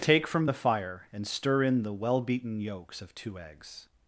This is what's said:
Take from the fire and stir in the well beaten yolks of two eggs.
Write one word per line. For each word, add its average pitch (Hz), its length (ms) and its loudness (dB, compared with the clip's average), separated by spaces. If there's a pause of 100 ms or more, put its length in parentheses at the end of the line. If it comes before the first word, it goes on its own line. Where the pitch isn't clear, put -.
Take 156 240 6
from 160 220 2
the 139 80 2
fire 98 600 -2
and 104 140 -6
stir 135 380 2
in 127 180 4
the 107 80 -4
well 113 300 2
beaten 120 400 -2
yolks 101 400 -8
of 92 140 -14
two 98 220 -10
eggs. 78 520 -16 (180)